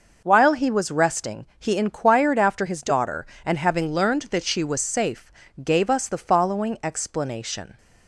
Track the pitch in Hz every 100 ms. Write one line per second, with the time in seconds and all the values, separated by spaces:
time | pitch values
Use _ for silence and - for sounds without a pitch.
0 | _ _ 180 202 277 277 262 214 180 151
1 | 165 - 117 110 - _ - 190 214 -
2 | 226 233 294 247 202 - 185 170 - 135
3 | 113 78 - - - 165 175 170 160 160
4 | 202 277 - 185 - - 151 143 - -
5 | 196 117 _ - - - 135 160 196 269
6 | - 180 - 180 180 202 214 226 160 -
7 | - 160 135 113 113 - - 117 _ _